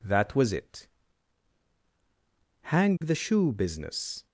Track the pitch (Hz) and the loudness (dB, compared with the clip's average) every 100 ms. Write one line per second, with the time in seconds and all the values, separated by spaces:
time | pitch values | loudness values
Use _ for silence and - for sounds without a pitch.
0 | 98 101 104 139 127 87 - - - _ | 2 2 2 2 2 0 -8 -20 -20 _
1 | _ _ _ _ _ _ _ _ _ _ | _ _ _ _ _ _ _ _ _ _
2 | _ _ _ _ _ _ - 160 202 185 | _ _ _ _ _ _ -2 2 2 0
3 | 160 160 - 214 170 104 92 78 73 - | -2 -4 2 2 2 0 -2 -4 -8 -10
4 | - - _ | -10 -14 _